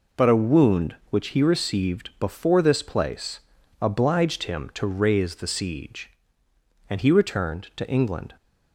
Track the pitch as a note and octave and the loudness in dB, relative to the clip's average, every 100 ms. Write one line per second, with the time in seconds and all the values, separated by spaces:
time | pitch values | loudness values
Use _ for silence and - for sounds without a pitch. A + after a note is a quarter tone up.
0 | _ - B2 A2+ A2 D#3+ B2+ F2+ D#2+ - | _ 0 4 4 4 4 6 4 -2 -8
1 | _ G#2 - C#3 D3 E3+ - G2+ F#2 F2+ | _ -4 -2 0 2 0 -2 -2 -2 -4
2 | - _ G2+ - E3 F3+ D#3+ D3 - G#2+ | -10 _ -8 -2 2 4 4 2 -2 -4
3 | D2 - - - _ _ _ _ A2 G#2 | -2 -6 -12 -14 _ _ _ _ -2 0
4 | B2+ E3+ E3 - - E2 C2+ - G#2 F#2+ | 0 2 0 -2 -6 -8 -8 -6 -6 0
5 | G#2 G2+ F2+ - F2 - F#2+ D2 - - | 2 2 0 -6 -8 -6 -6 -8 -12 -18
6 | - _ _ _ _ _ _ _ _ F#2+ | -20 _ _ _ _ _ _ _ _ 0
7 | B2+ F#3 G3 - E2+ E2+ - - - B2+ | 4 4 2 -4 -4 -6 -12 -12 -4 -2
8 | A#2+ F2 - - _ _ _ | 0 -4 -10 -20 _ _ _